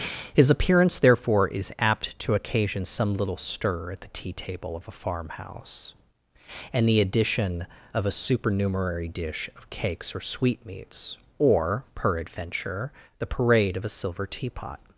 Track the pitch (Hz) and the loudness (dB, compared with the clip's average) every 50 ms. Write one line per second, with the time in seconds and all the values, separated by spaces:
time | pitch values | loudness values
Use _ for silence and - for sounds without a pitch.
0 | - - - - - - - - 139 135 143 - - - 185 175 180 180 - - | -8 -8 -10 -10 -14 0 4 6 6 6 6 2 4 4 4 4 6 6 6 8
1 | - 127 123 - - 120 107 101 98 80 - 98 98 - - - 113 110 107 - | 8 6 6 6 4 2 4 4 2 2 0 -2 -2 -2 0 2 2 2 2 0
2 | - - - _ - - 107 98 - - - 113 104 101 - 101 92 - - - | -2 -10 -8 _ -2 0 0 0 -2 -2 0 0 0 0 -2 -2 0 0 2 2
3 | 113 104 101 98 101 95 90 - - - - - - 104 90 82 85 87 98 - | 2 0 0 0 -2 -2 -2 -2 -2 -2 -2 0 -2 -2 -2 -2 -6 -10 -10 -12
4 | - - - - - 95 85 - - - 90 - - 90 82 82 - - - - | -14 -10 -10 -8 -8 -6 -8 -8 -8 -8 -10 -8 -8 -8 -8 -8 -10 -14 -18 -8
5 | - 98 87 85 85 82 - - 95 95 90 87 - - - - - - - _ | -6 -4 -4 -4 -6 -10 -12 -12 -14 -14 -14 -14 -12 -8 -8 -8 -8 -8 -12 _
6 | _ _ _ _ _ _ _ _ _ - - - - - - 127 113 113 110 107 | _ _ _ _ _ _ _ _ _ -18 -16 -16 -14 -4 0 2 4 4 6 4
7 | 101 95 - 113 110 - - - 107 92 87 85 87 - - - - - - 110 | 4 2 2 0 0 0 0 -2 -2 -2 -4 -6 -8 -10 -14 -20 -20 -6 -6 -2
8 | 98 101 - - - - 135 113 - 113 101 98 101 98 95 95 92 90 87 85 | -2 0 2 2 4 2 2 2 2 0 0 2 0 0 0 -2 -2 -2 -4 -4
9 | 85 82 85 - 82 78 80 - - - _ - - - - - - 98 82 - | -6 -6 -6 -6 -6 -6 -6 -8 -10 -10 _ -20 -16 -14 -8 -4 -4 -4 -4 -4
10 | - - - - - - - - 131 123 113 _ - 104 95 98 - _ - - | -6 -6 -4 -2 0 0 0 2 2 0 0 _ -10 -14 -14 -14 -12 _ -6 -4
11 | - - - - _ _ _ _ 147 135 104 85 80 82 98 127 - _ _ - | -4 -6 -8 -14 _ _ _ _ 4 6 6 4 4 0 -2 -4 -6 _ _ -2
12 | - 110 87 82 85 - - - 85 85 - - - 98 92 95 120 143 _ - | -2 -2 -2 -2 -6 -8 -10 -12 -10 -8 -8 -8 -6 -6 -6 -6 -8 -10 _ -20
13 | - _ _ _ - - - - 123 120 117 113 104 95 90 95 104 107 - - | -20 _ _ _ -8 -6 -2 0 4 4 6 6 4 2 -2 -4 0 2 2 2
14 | - 95 82 - 98 - - - - 123 _ - - - 71 - _ _ _ | 2 -2 -4 -4 -6 -6 -4 -6 -6 -8 _ -10 -12 -12 -14 -14 _ _ _